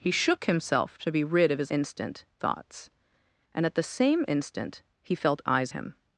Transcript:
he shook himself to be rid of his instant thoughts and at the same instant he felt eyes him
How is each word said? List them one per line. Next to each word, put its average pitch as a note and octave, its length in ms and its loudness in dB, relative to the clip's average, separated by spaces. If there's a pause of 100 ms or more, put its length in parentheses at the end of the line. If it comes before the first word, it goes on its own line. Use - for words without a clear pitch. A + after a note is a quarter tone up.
he F#3 80 0
shook - 360 0
himself D#3+ 520 0
to - 140 -4
be D#3 120 0
rid D#3+ 280 4
of C#3+ 80 0
his C#3+ 100 -2
instant - 640 -4
thoughts - 560 -6 (600)
and E3 140 0
at D#3+ 80 -2
the E3+ 80 2
same C#4+ 460 2
instant - 560 -4 (180)
he F3 140 -2
felt D3 280 0
eyes C3 280 0
him - 260 -10 (220)